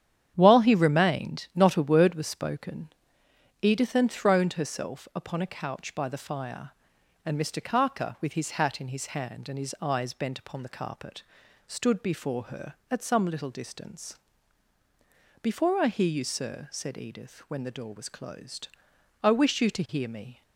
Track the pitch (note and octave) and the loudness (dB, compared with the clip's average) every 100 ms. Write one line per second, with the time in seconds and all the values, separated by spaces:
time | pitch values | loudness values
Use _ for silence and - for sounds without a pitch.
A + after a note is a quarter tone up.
0 | _ _ _ - F#3+ B3 A3+ G3+ D#3+ D3+ | _ _ _ 8 10 10 8 6 6 6
1 | F#3 C3 - D3+ - F3 F#3 F3 C#3+ D#3 | 4 2 -6 -10 -8 4 6 6 4 6
2 | F3+ E3+ D3+ - D3+ D3 - - D#3+ _ | 6 4 -10 -6 -6 -6 -10 -10 -12 _
3 | _ _ _ _ _ _ G#3 G#3+ B3 B3+ | _ _ _ _ _ _ 2 2 2 2
4 | B3 - G#3 F#3 F3+ F3 D3 - E2 B2+ | 2 2 4 4 2 -2 -6 -4 -8 -10
5 | - F3+ - E3 F3+ - D3 C3 - - | -10 -10 -6 -6 -6 -6 -8 -8 -8 -6
6 | C3+ C#3 - C#3+ B2+ A#2+ C#3 _ _ _ | -6 -6 -8 -8 -8 -10 -14 _ _ _
7 | _ _ E3 D3 D#3 - - A#3+ C4+ - | _ _ -4 -2 -2 -4 -2 0 0 -2
8 | A#2 - D#3 - D3+ - D3 - C3 C3 | -8 -4 -4 -4 -4 0 0 0 -10 -8
9 | - D3+ B2 A#2 B2 C#3 C3+ - D3+ C3 | -8 -6 -8 -10 -10 -8 -8 -6 -2 -2
10 | B2 - C3+ C3 - C#3 B2+ - B2+ - | -2 -6 -6 -6 -12 -12 -12 -10 -12 -10
11 | - - _ _ _ _ _ - B3 G3+ | -14 -18 _ _ _ _ _ -2 0 2
12 | G3 D#3 C#3+ B2 A#2+ - - - _ B3 | -2 -4 -4 -6 -8 -12 -12 -16 _ -6
13 | - A#3 F3+ D#3+ C#3 B2+ A#2+ - - - | 0 0 2 -4 -8 -10 -12 -14 -16 -16
14 | - - _ _ _ _ _ _ _ _ | -18 -18 _ _ _ _ _ _ _ _
15 | _ _ _ _ A3+ - E4+ G4 B3 - | _ _ _ _ -4 2 2 4 0 2
16 | F3+ D3+ B2+ - A#2+ F#2+ C#3+ - C#3+ A#2 | 0 0 -4 -6 -6 -8 -12 -10 -10 -10
17 | A#2+ A#2 A#2+ - - C#3+ B2+ B2 A2+ G#2 | -12 -14 -18 -20 -10 -8 -8 -8 -12 -12
18 | - - - - B2+ - - _ _ _ | -14 -12 -14 -14 -14 -16 -16 _ _ _
19 | _ _ G#3+ A#3 C#4+ - A3+ - D#3+ D3+ | _ _ 2 4 2 2 -2 0 -6 -6
20 | A#2+ A2+ A#2 A#2+ _ | -6 -10 -14 -18 _